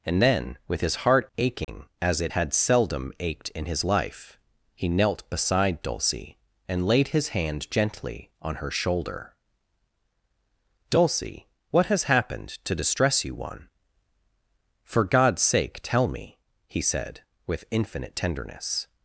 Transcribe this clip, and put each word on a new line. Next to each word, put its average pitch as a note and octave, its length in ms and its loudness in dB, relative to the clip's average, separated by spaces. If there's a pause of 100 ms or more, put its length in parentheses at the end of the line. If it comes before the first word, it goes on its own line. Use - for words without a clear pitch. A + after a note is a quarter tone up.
And F2+ 160 2
then, D#2 360 2 (100)
with F2 140 -2
his E2 160 0
heart C3 400 2
aching - 480 -4 (160)
as F2 200 0
it D#2+ 120 -4
had E2+ 220 -2
seldom D#2 680 2
ached E2 300 -6
in D#2+ 160 -6
his D#2 180 -2
life, E2+ 560 -2 (360)
he F#2+ 120 -4
knelt F#2 420 2
beside F#2 540 0
Dulcie - 540 -4 (320)
and F2+ 180 0
laid C3 220 4
his D3+ 200 0
hand D#2 420 -4
gently G#2+ 600 -2 (100)
on D#2+ 160 -4
her C#2+ 140 -6
shoulder.' - 600 -4 (1600)
Dulcie, - 580 0 (220)
what F3 160 4
has G3+ 180 0
happened A#2+ 440 0 (160)
to G2 100 -2
distress - 500 2
you C3+ 100 -8
one - 340 -12 (1160)
For A2 200 2
God's B2+ 380 4
sake - 400 2
tell B2 240 2
me,' - 320 -8 (280)
he - 140 -4
said, - 400 -2 (260)
with E2+ 240 -4
infinite G2 440 -2
tenderness. - 720 -4 (160)